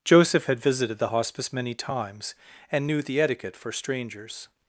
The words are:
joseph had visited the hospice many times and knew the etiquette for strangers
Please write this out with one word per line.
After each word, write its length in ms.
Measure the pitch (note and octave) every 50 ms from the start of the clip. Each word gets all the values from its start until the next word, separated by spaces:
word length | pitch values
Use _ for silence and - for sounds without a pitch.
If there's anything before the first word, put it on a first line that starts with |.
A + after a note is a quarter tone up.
| _
joseph 440 | - E3+ E3+ E3+ - - D#3+ -
had 120 | - C3 A#2+
visited 380 | - C#3+ C3 B2+ B2+ A2 A2+
the 120 | G#2+ A#2+ A2
hospice 440 | A2+ A2+ A2+ - - - C3 - -
many 220 | B2+ B2 A#2+ A#2
times 580 | - - - C#3 B2+ A2 G2 G2+ G#2+ - - - _ - - - - - _
and 160 | - C#3+ C#3+
knew 160 | D3 D3+ D3
the 180 | C#3+ - C3 C#3+
etiquette 360 | D#3 C#3+ B2+ - - F#2+ -
for 160 | - - A#2
strangers 800 | G#2+ - - - C3+ B2+ B2 A2+ G#2 G#2 G#2+ A2 - - - _ _ _ _